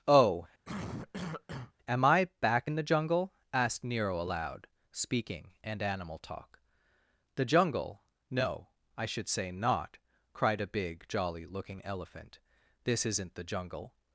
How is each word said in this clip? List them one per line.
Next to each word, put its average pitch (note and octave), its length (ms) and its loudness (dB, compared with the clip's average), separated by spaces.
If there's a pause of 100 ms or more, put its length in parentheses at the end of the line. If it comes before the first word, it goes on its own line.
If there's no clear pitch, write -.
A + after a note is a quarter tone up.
"Oh, A2 400 8 (1400)
am B2 160 2
I F3 240 6 (120)
back A#2 280 2
in D3+ 100 -2
the D#3+ 60 -2
jungle?" E3 520 2 (180)
asked B2+ 320 0
Nero G#2+ 340 0
aloud, E2 480 -4 (240)
speaking - 640 -4 (100)
and G#2+ 200 -6
animal F#2+ 340 -4
talk. - 440 -14 (760)
"The C3+ 100 0
jungle? C3 560 2 (300)
No, B2 380 -2 (280)
I A2+ 80 -4
should - 240 -6
say F#2 220 -4
not!" G2 480 -2 (340)
cried G#2+ 300 0
a G2 40 -2
big F2 420 -4
jolly E2+ 360 -2
looking F#2+ 400 -10
elephant. F#2 540 -10 (460)
"This A#2+ 200 2
isn't G2 300 -2
the F2+ 100 -8
jungle." F#2 480 -6 (220)